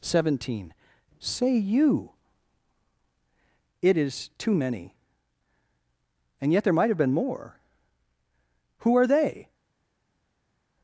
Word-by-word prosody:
Seventeen, 125 - -2 0.5
say 250 +1 -1
you? 240 +7 +2 1.7
It 185 0 +4
is 140 -4 -3
too 225 - -1
many; 120 - -3 1.4
and 145 - 0
yet 195 +5 +2
there 190 - +3
might 220 +8 +3
have 215 - 0
been 135 -4 +2
more. - - -4 1.2
Who 235 +2 +3
are 250 0 +6
they?" 295 +3 +1
170 Hz, 95 wpm, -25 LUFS, -, 1.7 s, are